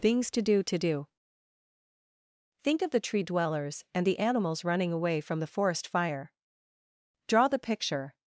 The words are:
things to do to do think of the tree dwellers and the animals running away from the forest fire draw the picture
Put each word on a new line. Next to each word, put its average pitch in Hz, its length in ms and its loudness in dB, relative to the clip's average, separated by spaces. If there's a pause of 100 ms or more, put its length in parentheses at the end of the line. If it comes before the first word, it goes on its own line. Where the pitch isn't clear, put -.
things 233 300 2
to 233 100 0
do 202 220 4
to 180 160 -2
do 151 280 0 (1600)
think 311 180 0
of 370 80 -2
the 254 100 2
tree 208 220 -2
dwellers 160 720 -2
and 180 100 0
the 185 140 2
animals 202 460 0
running 175 280 0
away 165 300 0
from 160 180 -4
the 160 60 -2
forest 190 420 -2
fire 160 460 -4 (920)
draw 233 220 6
the 262 100 0
picture 143 560 -4 (160)